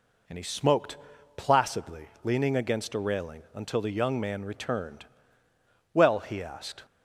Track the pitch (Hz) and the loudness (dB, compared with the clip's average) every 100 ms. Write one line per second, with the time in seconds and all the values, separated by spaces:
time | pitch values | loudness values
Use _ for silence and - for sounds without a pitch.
0 | _ _ _ 87 - - 139 139 - - | _ _ _ -10 -8 0 4 4 0 -16
1 | - - - - - 139 - - 82 82 | -18 -20 -18 -8 4 4 4 -4 -8 -14
2 | 76 - 113 123 139 131 113 110 - 110 | -16 -6 0 2 2 2 0 -2 -2 -4
3 | 101 101 82 80 - 101 104 117 107 101 | -2 -2 -4 -14 -14 -12 -4 -2 -2 0
4 | 127 131 104 101 98 104 - 117 82 71 | 0 0 -2 -4 -6 -8 -4 -4 -4 -12
5 | - _ _ _ _ _ _ _ _ 160 | -20 _ _ _ _ _ _ _ _ 6
6 | 156 104 - 101 85 71 - - - _ | 6 6 -4 -8 -8 -10 -12 -14 -20 _